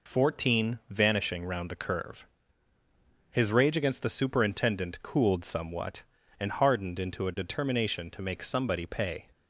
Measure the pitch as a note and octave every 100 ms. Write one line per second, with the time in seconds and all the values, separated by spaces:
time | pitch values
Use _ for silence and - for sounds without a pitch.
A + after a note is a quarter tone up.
0 | - B2+ C#3+ - C3 A2+ A2 A#2 _ G2
1 | G#2+ G#2 - F2 F2+ F2 F2 F2 - F2+
2 | - - - _ _ _ _ _ _ _
3 | _ _ _ B2+ G#2+ A2+ C#3+ D#3 C#3 -
4 | A#2 - C3+ C3 G#2+ G2+ A#2+ F#2+ F2 -
5 | - D#3 A2 F2+ - E2 E2 E2+ - -
6 | - _ _ _ G2+ - C#3 A#2+ F#2+ F2
7 | F#2 - F#2+ F2 F2+ - C#3 B2 A2 -
8 | E2+ - F#2+ F2+ - C3 B2+ E2+ E2+ -
9 | F#2+ D#2 - _